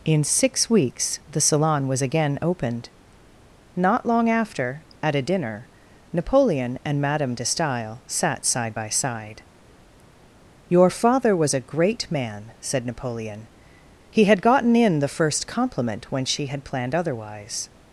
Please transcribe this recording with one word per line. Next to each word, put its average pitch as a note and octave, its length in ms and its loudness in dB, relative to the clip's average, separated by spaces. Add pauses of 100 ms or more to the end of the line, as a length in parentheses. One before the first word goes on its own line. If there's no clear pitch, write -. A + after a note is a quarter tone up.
In D#3 200 4
six - 440 0
weeks - 520 0 (100)
the D#3 120 -2
salon D3 460 2
was C3 140 0
again C#3+ 400 0
opened. A#2+ 480 -4 (840)
Not F#3 300 0
long A#3 240 2
after, D#3 560 -2 (180)
at D3+ 120 0
a C#3+ 60 2
dinner, A#2+ 480 -4 (420)
Napoleon E3+ 720 2
and C#3+ 160 0
Madame C#3+ 360 -2
De A#2+ 100 -8
Stael A#2+ 640 -4
sat - 360 -2
side A2+ 320 -2
by A2 140 -6
side. G#2+ 560 -6 (1300)
"Your F3+ 200 6
father A#3+ 460 2
was D#3 180 2
a C3+ 160 -4
great F3 400 0
man," A2+ 520 -6
said B2 260 -4
Napoleon. A2+ 600 -8 (600)
He A3 140 4
had G#3 180 6
gotten A#3 360 4
in G3 240 4
the C#3 80 0
first - 400 -2
compliment A#2+ 640 -4
when C3 120 -2
she D3 220 -4
had C#3 180 -8
planned B2+ 300 -4
otherwise. A2 720 -6 (240)